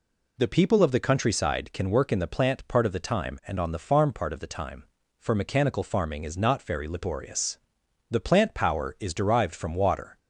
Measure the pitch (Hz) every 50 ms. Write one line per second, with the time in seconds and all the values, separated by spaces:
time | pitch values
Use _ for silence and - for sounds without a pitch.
0 | _ _ _ _ _ _ _ - 123 107 - 160 185 - 233 208 185 143 127 120
1 | - - 135 135 - 120 98 - 95 76 65 64 69 - - - 95 95 101 127
2 | 139 - 120 95 85 82 - - 131 127 131 - - _ - 123 117 107 87 90
3 | - - 120 98 69 64 67 69 _ - 101 92 87 82 80 78 - - 139 147
4 | 151 147 113 - 87 76 76 71 80 - - - 78 65 67 67 - _ _ _
5 | _ _ _ _ _ - 113 101 98 - - 135 147 160 - 101 92 - - 101
6 | 85 78 76 73 82 76 80 90 104 117 135 - - - 85 73 73 76 85 82
7 | - 95 78 67 - - - - - - - _ _ _ _ _ _ _ _ _
8 | _ _ 113 113 - - 165 196 220 208 _ - 101 87 76 78 69 67 - _
9 | - 90 80 - 101 101 113 123 107 82 - - - 82 82 90 98 95 82 -
10 | - - - _ _